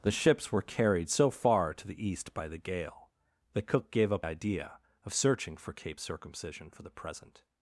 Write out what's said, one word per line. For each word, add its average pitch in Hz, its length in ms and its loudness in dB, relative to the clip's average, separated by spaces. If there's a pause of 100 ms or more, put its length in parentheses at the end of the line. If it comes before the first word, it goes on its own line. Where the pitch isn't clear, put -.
The 104 80 4
ships - 400 4
were 107 120 2
carried 98 460 2
so 143 200 4
far 98 460 2
to - 120 -14
the 101 200 -8
east - 260 -6
by 82 140 -6
the 80 100 -10
gale, 85 540 -8 (420)
that 104 140 -2
Cook - 240 0
gave 107 200 4
up 98 140 0
idea 82 560 -4 (260)
of - 80 -8
searching 117 440 0
for - 160 -12
Cape - 280 -12
Circumcision 80 720 -12
for - 120 -20
the - 80 -16
present. - 520 -14 (200)